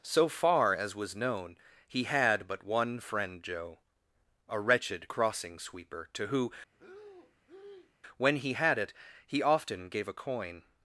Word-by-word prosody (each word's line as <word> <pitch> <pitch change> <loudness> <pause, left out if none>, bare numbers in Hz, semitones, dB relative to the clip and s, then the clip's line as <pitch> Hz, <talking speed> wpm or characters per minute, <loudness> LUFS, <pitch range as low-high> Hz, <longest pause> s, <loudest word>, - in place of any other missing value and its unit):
So 160 - +5
far 165 - +5
as 100 +1 -4
was 100 -2 -6
known, 100 -7 -3 0.3
he 125 -1 -1
had - - +4
but - - -7
one 115 +4 0
friend 100 -5 -4
Joe, 85 -1 -8 0.7
a 110 - -3
wretched 120 +4 +2
crossing 95 -7 -1
sweeper, 90 -1 -11
to - - -4
who, 130 -3 -1 1.6
when 140 +3 +4
he 135 -2 -2
had 160 +4 +4
it, - - -3 0.3
he 145 - 0
often 145 -12 +2
gave 105 +3 -4
a - - -6
coin. 85 - -7
110 Hz, 145 wpm, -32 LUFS, 90-130 Hz, 1.6 s, So